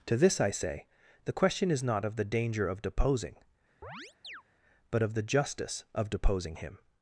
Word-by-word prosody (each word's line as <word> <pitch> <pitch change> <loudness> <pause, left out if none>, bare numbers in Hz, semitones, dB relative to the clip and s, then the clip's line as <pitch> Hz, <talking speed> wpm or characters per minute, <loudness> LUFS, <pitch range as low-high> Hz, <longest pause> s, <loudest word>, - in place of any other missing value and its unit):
To 115 - +3
this 190 +8 +6
I 100 - +4
say, 105 - -4 0.4
the - - -2
question 190 0 +3
is 135 -4 +1
not 115 -5 +1
of 105 0 -4
the 105 -2 -1
danger 115 0 0
of 95 +2 -4
deposing; 125 +6 -1 1.6
but 115 -1 +2
of 110 0 0
the 110 - 0
Justice 140 +6 0
of 110 -1 -2
deposing 90 -5 -2
him. - - -12
110 Hz, 170 wpm, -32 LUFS, 100-130 Hz, 1.6 s, this